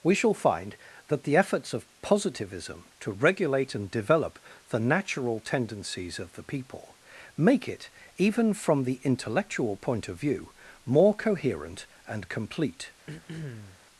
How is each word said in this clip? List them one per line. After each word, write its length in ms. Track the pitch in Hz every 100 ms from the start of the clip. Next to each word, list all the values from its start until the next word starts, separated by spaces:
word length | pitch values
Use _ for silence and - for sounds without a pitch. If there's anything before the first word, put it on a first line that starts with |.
We 120 | 160
shall 180 | 202 226
find 420 | 196 - 82 98 - - - -
that 160 | 143
the 140 | - 151
efforts 360 | 196 175 -
of 140 | 120 - _
Positivism 880 | - 202 202 117 98 92 - 80 - _
to 120 | -
regulate 640 | 98 147 190 165 135 131
and 140 | 107 101
develop 500 | 117 107 160 90 - - - -
the 100 | 117
natural 600 | 117 170 185 151 123 110
tendencies 800 | - 139 110 107 92 - 90 -
of 140 | 90
the 100 | -
people, 540 | - 143 127 - - - - - - -
make 320 | 180 269 -
it, 200 | 95 - - - -
even 360 | 202 214 226
from 300 | 202 - 143
the 160 | 127 131
intellectual 760 | 139 123 - 127 - - 117 98
point 320 | - 117 98
of 100 | 90
view, 320 | 143 101 - - - -
more 300 | - 139 202
coherent 720 | 208 226 180 131 82 80 92 - - -
and 200 | 110 95
complete. 640 | - 104 - 147 - - - - 156 - 160 147 113 101 95 -